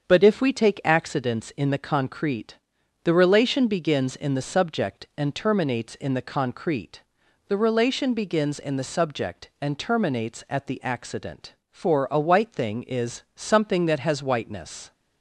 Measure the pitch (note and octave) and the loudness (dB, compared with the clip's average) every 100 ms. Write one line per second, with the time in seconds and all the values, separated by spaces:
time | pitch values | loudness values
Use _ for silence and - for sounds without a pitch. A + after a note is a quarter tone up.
0 | - F3+ G3+ G#3+ C4 C4+ A3 - - D#3+ | 6 8 8 6 -2 2 2 2 2 2
1 | - D3+ A#2+ A2+ - - C#3+ C#3 - D3 | 0 -4 -2 -4 -6 -4 -2 -2 -2 -2
2 | C3 - D#3 A#2 - - _ _ _ _ | -2 -4 -4 -4 -8 -20 _ _ _ _
3 | - E3+ F3+ G#3 B3 C#4+ A#3+ G3 D#3+ C#3+ | 2 4 6 6 4 2 0 0 0 2
4 | C3 - C#3+ C3 - F#3 F3 - G2+ _ | 0 -2 -2 -2 0 0 0 -2 -4 _
5 | - - C#3+ - G#3+ G#3 D3 A#2 A2 - | -18 -4 -4 -2 0 2 0 -2 -6 -8
6 | C#3 B2+ - D3+ B2+ - - C3+ - - | -4 -4 -2 -2 -2 -4 -4 -4 -6 -20
7 | _ _ _ _ _ G3 A3+ A3+ B3 - | _ _ _ _ _ 0 2 2 0 0
8 | C4+ A3+ G3 D#3+ D3 D3 - C3+ B2+ - | -2 -2 -2 0 0 -2 -4 -4 -4 -2
9 | E3 C#3 G2 - - _ C#3+ C#3+ - A#3 | -2 -2 -8 -8 -20 _ -6 -6 -2 0
10 | F#3 B2 A2+ - - C3+ - C3+ B2+ B2 | 0 -2 -4 -8 -8 -6 -6 -6 -6 -6
11 | - A2 - - - _ _ - F#3+ D3 | -6 -10 -10 -14 -20 _ _ -6 0 2
12 | C3+ D3+ D3+ F#3 A3+ - A2+ A2 - B2+ | 2 0 4 2 2 -4 -4 -4 -6 -4
13 | A#2+ - _ - - G#3+ G#3 F#3 E3+ D3+ | -4 -8 _ -16 2 2 4 0 2 0
14 | D#3+ C#3+ C#3 A#2+ - G2+ D2+ - - _ | 0 -2 -2 -2 -4 -12 -12 -16 -20 _
15 | _ _ | _ _